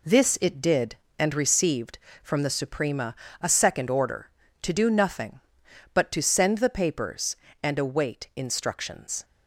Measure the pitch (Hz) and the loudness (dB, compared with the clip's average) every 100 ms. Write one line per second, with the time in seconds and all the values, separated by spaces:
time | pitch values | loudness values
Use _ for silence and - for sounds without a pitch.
0 | 156 240 254 - 185 135 165 147 117 - | 6 6 6 0 -2 0 2 2 0 -8
1 | _ - 156 147 143 - 180 131 113 - | _ -2 -2 0 0 2 2 0 -4 -14
2 | - - - 151 143 - 135 - 151 139 | -20 -20 -4 -2 -2 -4 -6 -4 -4 -2
3 | 117 - - - 175 - 202 - 127 131 | -6 -8 -20 -8 0 4 4 2 -2 0
4 | 127 113 - _ _ _ - 175 226 214 | 0 -4 -12 _ _ _ -2 2 4 4
5 | 196 - 107 - _ _ _ - - - | 2 0 -10 -12 _ _ _ -20 -2 0
6 | 175 165 - - 190 214 247 202 170 - | 0 -2 0 4 4 4 0 0 -2 -2
7 | 104 - - - - _ 147 143 139 143 | -8 -6 -8 -8 -16 _ -4 -2 -2 0
8 | 135 - - - 131 - 120 - - - | -2 -4 -14 -8 -6 -4 -4 -6 -12 -12
9 | - - - _ | -10 -10 -12 _